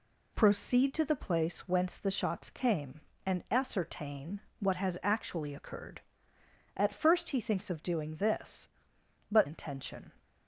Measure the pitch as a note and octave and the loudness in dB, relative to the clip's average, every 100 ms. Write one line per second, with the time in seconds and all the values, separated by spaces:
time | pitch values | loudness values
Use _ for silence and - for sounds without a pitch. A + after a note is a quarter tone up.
0 | _ _ _ - G#3 G3+ - B3 C4+ D4 | _ _ _ 4 6 6 2 2 2 0
1 | D#4 D4 - E3 E3 - - F3+ F#3 - | 0 0 0 0 0 -2 0 0 0 -2
2 | G3 - E3 E3+ - - B3+ F3 C3+ - | -2 0 -2 -4 -8 -2 0 0 -2 -12
3 | - _ - F#3 - A#3 C4+ G#3 D#3+ - | -20 _ -2 -2 0 0 0 -2 -4 -6
4 | C#3+ C#3 C#3+ G3 - _ G3 F3 G3 F3 | -8 -8 -8 -8 -10 _ -2 0 -2 0
5 | G3 A3+ - F3 D3 C#3+ - - - - | -2 -2 -2 -4 -4 -8 -10 -10 -10 -14
6 | _ _ _ _ _ _ _ - G#3 - | _ _ _ _ _ _ _ 0 0 4
7 | D#4 F4 - C4 - G3 - D#3+ - E3+ | 4 4 2 -2 0 -2 -2 -4 -2 -2
8 | D3+ D#3 G#3 E3 - - - _ _ _ | -2 -2 0 0 -4 -10 -12 _ _ _
9 | _ _ _ G#3+ F3+ D#3+ - C3+ - B2+ | _ _ _ 4 4 -4 -8 -6 -8 -10
10 | - - _ _ | -14 -20 _ _